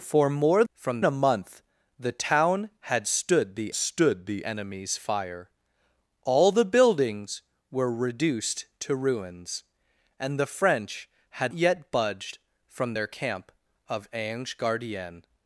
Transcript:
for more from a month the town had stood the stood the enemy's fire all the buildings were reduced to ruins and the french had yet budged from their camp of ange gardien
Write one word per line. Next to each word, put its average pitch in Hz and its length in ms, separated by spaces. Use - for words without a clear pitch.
for 147 280
more 151 340
from 120 300
a 156 60
month 135 520
the 123 140
town 180 580
had 113 260
stood 110 480
the 110 200
stood 107 500
the 101 200
enemy's 98 500
fire 92 540
all 147 300
the 226 120
buildings 156 800
were 127 200
reduced 120 760
to 143 140
ruins 101 680
and 139 200
the 143 60
french 135 640
had 127 220
yet 170 380
budged 104 480
from 120 280
their 107 140
camp 104 440
of 110 260
ange 113 440
gardien 104 680